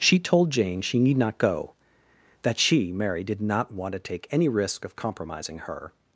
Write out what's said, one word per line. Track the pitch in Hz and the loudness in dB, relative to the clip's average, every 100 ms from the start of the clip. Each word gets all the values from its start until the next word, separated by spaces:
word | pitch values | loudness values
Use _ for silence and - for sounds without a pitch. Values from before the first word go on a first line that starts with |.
She | - 180 | 6 4
told | - 175 175 | 4 4 4
Jane | 131 95 90 | 2 0 -2
she | - 120 | 0 4
need | 127 135 | 4 4
not | 110 - | 0 2
go; | 107 80 - _ _ _ _ _ _ _ | 0 0 -6 _ _ _ _ _ _ _
that | 123 113 | -2 0
she, | - 160 90 | 2 2 2
Mary, | 92 104 85 | -2 -2 -2
did | 98 101 | -4 -2
not | 104 104 123 | 0 0 -2
want | 98 95 | -6 -6
to | 95 | -8
take | - 90 - | -8 -10 -2
any | 147 165 | 0 2
risk | 110 98 - | 2 -2 -4
of | 92 | -12
compromising | - 113 98 80 80 78 80 | -6 -6 -6 -10 -8 -10 -10
her. | - 71 78 _ _ | -10 -10 -12 _ _